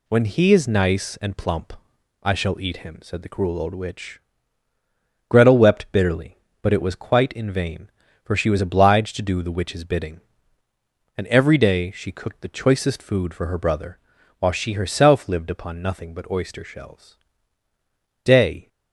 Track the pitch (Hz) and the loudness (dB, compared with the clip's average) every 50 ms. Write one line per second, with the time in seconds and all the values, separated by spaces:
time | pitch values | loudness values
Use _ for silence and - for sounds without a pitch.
0 | _ _ 107 117 117 104 - - 175 190 208 190 135 123 107 101 95 92 95 98 | _ _ -2 0 0 0 0 0 4 4 4 4 4 2 0 2 2 2 0 -2
1 | - - - - - 101 95 - - 98 85 80 - _ - - _ _ _ _ | -4 -10 -12 -8 -8 -8 -8 -6 -4 -4 -4 -4 -8 _ -20 -20 _ _ _ _
2 | _ _ _ _ _ 101 98 - - 98 90 - 95 92 85 - - 85 80 85 | _ _ _ _ _ -2 -2 0 -2 -4 -4 -4 -6 -8 -8 -8 -12 -16 -18 -18
3 | _ - - 87 85 85 - - 98 90 85 85 80 85 92 92 92 87 87 - | _ -12 -12 -12 -12 -12 -6 -4 -4 -2 -2 -4 -6 -8 -8 -8 -10 -10 -10 -12
4 | - - - _ _ _ _ _ _ _ _ _ _ _ _ _ _ _ _ _ | -16 -18 -18 _ _ _ _ _ _ _ _ _ _ _ _ _ _ _ _ _
5 | _ _ _ _ _ _ 117 120 120 127 131 123 110 104 104 - - _ - 101 | _ _ _ _ _ _ 6 6 8 8 8 8 6 6 4 2 -10 _ 0 0
6 | 92 87 82 85 - - _ _ _ _ _ _ - 107 104 98 85 95 90 _ | 0 0 -2 -4 -10 -18 _ _ _ _ _ _ 0 0 0 0 0 -4 -6 _
7 | - - 127 123 131 131 - 120 113 104 92 92 87 82 82 - - _ _ _ | -4 0 2 2 2 0 -6 -10 -10 -6 -4 -4 -6 -6 -8 -12 -18 _ _ _
8 | _ _ _ _ _ - 104 - - 110 104 95 101 87 92 95 95 98 104 107 | _ _ _ _ _ -4 -4 0 2 2 2 2 0 0 4 6 6 8 6 4
9 | 107 - - - 104 98 92 90 85 87 85 90 87 - - 87 85 87 92 85 | 2 -2 -8 -8 -4 -4 -4 -4 -4 -4 -6 -6 -6 -6 -10 -14 -6 -4 -4 -4
10 | 78 78 80 - _ _ _ _ _ _ _ _ _ _ _ _ _ _ _ _ | -4 -8 -14 -18 _ _ _ _ _ _ _ _ _ _ _ _ _ _ _ _
11 | _ _ _ - 98 - 117 127 135 147 156 143 117 101 92 90 87 87 - - | _ _ _ -12 -6 2 2 2 4 4 4 4 4 2 2 0 -2 -6 -10 -12
12 | - 98 - - - 113 - _ - 92 - - - 131 135 - - 139 127 - | -14 -14 -14 -10 -12 -12 -12 _ -18 -16 -14 -2 2 2 2 2 0 -6 -6 -6
13 | - - 110 95 90 85 - - 90 82 90 87 - 85 78 76 - - - _ | -8 -6 -4 -4 -4 -6 -6 -8 -6 -6 -6 -2 -2 -2 -2 -2 -8 -16 -18 _
14 | _ _ _ _ _ _ _ _ 95 90 87 - - - 104 104 95 - - - | _ _ _ _ _ _ _ _ -2 -2 -2 -2 -6 -6 -6 -6 -6 -6 0 4
15 | 143 151 143 - - - 92 85 82 85 87 - - 87 85 85 90 95 95 - | 4 4 4 4 0 -6 -6 -6 -4 -8 -10 -10 -10 -14 -12 -6 -6 -8 -8 -8
16 | 85 82 82 90 87 - 95 92 87 - - - - - - - 64 60 - _ | -14 -16 -14 -16 -10 -6 -6 -6 -6 -8 -12 -16 -16 -16 -18 -18 -20 -20 -20 _
17 | _ - _ _ _ _ _ _ _ _ _ _ _ _ _ _ _ _ _ _ | _ -20 _ _ _ _ _ _ _ _ _ _ _ _ _ _ _ _ _ _
18 | _ _ _ _ _ - 131 127 110 85 82 - _ _ _ _ _ _ | _ _ _ _ _ 4 4 4 4 2 -4 -10 _ _ _ _ _ _